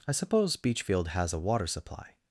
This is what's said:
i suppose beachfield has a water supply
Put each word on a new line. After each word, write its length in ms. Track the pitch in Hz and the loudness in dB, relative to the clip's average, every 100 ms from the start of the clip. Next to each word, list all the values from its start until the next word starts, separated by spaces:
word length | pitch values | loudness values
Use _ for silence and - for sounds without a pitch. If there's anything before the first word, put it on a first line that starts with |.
| - | -2
i 40 | |
suppose 460 | 139 180 220 196 - | -4 2 2 2 2
beachfield 520 | 123 117 - 92 82 | 0 0 2 2 2
has 220 | 90 85 | 0 0
a 80 | 82 | 0
water 280 | 90 117 85 | 0 0 0
supply 480 | 87 - 95 - _ _ | -6 -8 -12 -14 _ _